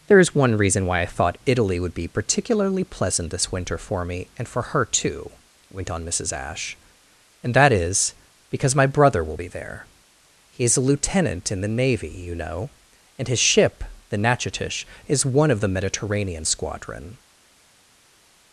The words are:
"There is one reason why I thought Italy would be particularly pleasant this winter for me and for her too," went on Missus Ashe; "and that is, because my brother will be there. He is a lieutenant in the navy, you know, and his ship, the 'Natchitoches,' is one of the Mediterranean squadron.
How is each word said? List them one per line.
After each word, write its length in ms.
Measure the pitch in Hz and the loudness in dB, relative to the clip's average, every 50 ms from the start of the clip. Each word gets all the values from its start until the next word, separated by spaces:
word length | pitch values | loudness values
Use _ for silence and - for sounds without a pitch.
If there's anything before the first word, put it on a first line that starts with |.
| _ | _
"There 120 | - 208 190 | 8 8 8
is 160 | 180 - - | 8 6 2
one 220 | 147 135 123 110 | 2 2 4 2
reason 300 | 104 101 98 - 104 95 | 2 2 2 2 2 2
why 140 | 87 90 87 | 0 0 0
I 40 | 87 | -2
thought 320 | - - - 95 87 - - - | -2 0 0 0 0 0 0 0
Italy 340 | - 127 123 110 95 90 87 | 0 2 2 2 0 0 0
would 140 | 90 87 - | -2 -4 -4
be 140 | - 85 | -6 -8
particularly 760 | 80 _ 110 - - - - - - 233 208 196 196 190 190 185 | -4 _ -6 -2 -2 -2 -2 0 0 0 0 0 0 0 -2 -4
pleasant 460 | - - - - 92 - - 87 78 | -6 -4 -4 -2 -2 0 -2 -4 -4
this 220 | 85 87 - - | -4 -4 -4 -4
winter 260 | - 92 90 - 90 | -4 -6 -4 -4 -6
for 260 | 82 - - 107 90 87 | -6 -4 -4 -4 -4 -4
me 260 | 87 87 90 95 - _ | -4 -6 -8 -8 -12 _
and 120 | - 117 | -10 -10
for 140 | - - 123 117 - - | -6 -4 -6 -4 -2 0
her 100 | 147 113 | -2 0
too," 500 | - - - - 110 76 71 - - - - _ _ _ _ _ _ | 2 0 0 0 -2 -4 -4 -10 -14 -16 -18 _ _ _ _ _ _
went 220 | - 95 90 - | -10 -10 -6 -6
on 120 | 87 82 82 | -6 -6 -6
Missus 300 | 82 - - - - 87 | -4 -4 -4 -4 -4 -6
Ashe; 460 | 71 65 71 85 - - - - - - - _ _ _ _ _ _ _ _ _ _ | -6 -8 -8 -8 -8 -10 -10 -12 -14 -20 -20 _ _ _ _ _ _ _ _ _ _
"and 100 | - 123 | -6 -2
that 180 | 117 127 143 139 | 2 4 4 4
is, 440 | 117 92 82 87 98 - - - - - - _ _ _ _ _ | 4 2 2 0 0 -2 -2 -2 -6 -12 -20 _ _ _ _ _
because 260 | - - - 131 131 | -6 -2 -2 0 2
my 120 | 147 135 | 2 2
brother 360 | 135 139 147 143 139 - 87 | 2 4 6 6 6 6 2
will 140 | 80 78 80 | -2 -4 -6
be 140 | 82 87 92 | -8 -10 -10
there. 400 | - 82 - - - 104 - - _ _ _ _ _ _ _ _ _ _ _ _ | -10 -12 -12 -10 -12 -14 -16 -20 _ _ _ _ _ _ _ _ _ _ _ _
He 120 | _ - | _ -2
is 140 | 123 120 - | 2 2 2
a 40 | 143 | 4
lieutenant 680 | 127 131 143 143 - - - 196 165 110 87 87 - - | 4 4 2 2 2 2 2 2 2 2 -2 -4 -6 -4
in 120 | 107 92 | -4 -2
the 60 | 95 104 | -2 -2
navy, 420 | 110 120 127 135 123 104 - 78 | 0 0 2 2 2 0 -2 -8
you 260 | 87 92 87 87 87 | -10 -10 -8 -8 -6
know, 340 | 85 82 82 82 87 104 143 _ _ _ _ _ _ _ _ _ - | -6 -6 -6 -6 -6 -6 -8 _ _ _ _ _ _ _ _ _ -8
and 80 | 127 | -4
his 140 | - 127 - | -2 0 2
ship, 420 | - - - 220 180 123 - - - - - - - _ | 2 4 6 6 6 4 2 -4 -12 -12 -12 -18 -10 _
the 80 | 113 104 | -2 2
'Natchitoches,' 680 | 104 120 123 - - - - - 98 92 - - - - - - - - | 2 2 2 2 -2 -6 -6 -6 -6 -6 -6 -8 -10 -12 -18 -20 -2 -2
is 180 | 151 135 - | 0 0 2
one 240 | 135 120 143 156 151 | 2 4 4 4 4
of 100 | 123 101 | 4 2
the 80 | 107 98 | 2 0
Mediterranean 760 | 92 92 95 98 - - 127 123 104 104 101 95 85 80 80 | 0 0 0 -2 -4 -4 -2 -2 -2 -2 -2 -4 -6 -6 -4
squadron. 720 | - - - - 73 73 - - - 55 57 67 85 117 - _ _ _ _ _ _ _ _ _ _ _ _ _ _ _ _ _ _ _ _ _ _ _ _ _ _ | -4 -4 -2 -4 -6 -6 -8 -10 -12 -12 -12 -12 -16 -18 -20 _ _ _ _ _ _ _ _ _ _ _ _ _ _ _ _ _ _ _ _ _ _ _ _ _ _